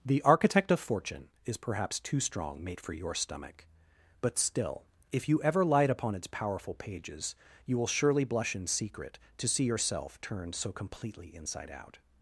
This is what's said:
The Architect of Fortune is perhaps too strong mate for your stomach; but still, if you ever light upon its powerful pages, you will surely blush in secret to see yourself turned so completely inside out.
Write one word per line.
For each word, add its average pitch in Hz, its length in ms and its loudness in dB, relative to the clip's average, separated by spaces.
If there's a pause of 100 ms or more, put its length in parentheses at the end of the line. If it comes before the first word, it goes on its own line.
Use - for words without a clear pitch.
The 135 200 2
Architect 190 480 6
of 175 80 6
Fortune 85 500 -6 (160)
is 113 120 -4
perhaps 104 420 -2
too - 200 -2
strong 78 440 -4
mate 90 180 -6
for - 100 -8
your 82 220 -4
stomach; - 540 -6 (520)
but - 180 0
still, - 460 -2 (260)
if - 180 0
you 156 140 4
ever 165 220 4
light 143 260 6
upon 117 240 0
its 90 140 -8
powerful 101 460 -4
pages, 80 600 -10 (320)
you 127 100 0
will 120 120 2
surely 143 360 4
blush 113 300 -2
in 92 140 -6
secret - 500 -6 (200)
to 123 100 -2
see 135 160 2
yourself 104 560 -2
turned 87 340 -8
so - 160 -6
completely 92 640 -10
inside 76 360 -10
out. - 280 -16 (240)